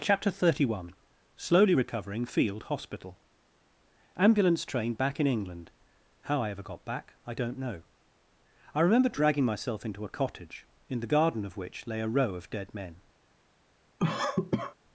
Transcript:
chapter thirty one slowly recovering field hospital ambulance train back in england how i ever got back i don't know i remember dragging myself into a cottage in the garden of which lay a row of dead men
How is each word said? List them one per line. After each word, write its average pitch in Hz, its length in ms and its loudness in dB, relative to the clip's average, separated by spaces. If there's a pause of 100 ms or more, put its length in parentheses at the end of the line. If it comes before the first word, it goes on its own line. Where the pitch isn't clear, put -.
chapter 202 280 2
thirty 151 420 2
one 87 220 -8 (420)
slowly 185 380 6
recovering 113 500 0
field 110 400 0
hospital - 560 -8 (960)
ambulance 190 480 4
train 117 300 -2
back 135 260 -2
in 143 60 4
england 90 460 -2 (500)
how 143 200 -2
i 107 80 -2
ever 98 120 -8
got 90 240 -12
back 120 300 -10 (100)
i 117 80 -8
don't 120 240 -4
know 117 240 -6 (920)
i 147 60 0
remember 226 300 4
dragging 147 340 2
myself 110 400 -2
into 104 220 -6
a - 80 -12
cottage - 520 -6 (220)
in 123 140 -4
the 113 100 -4
garden 147 320 2
of 98 140 -8
which - 280 -8
lay 113 140 -4
a 113 80 -2
row 113 260 2
of 90 160 -10
dead 98 240 -8
men 87 280 -10 (1900)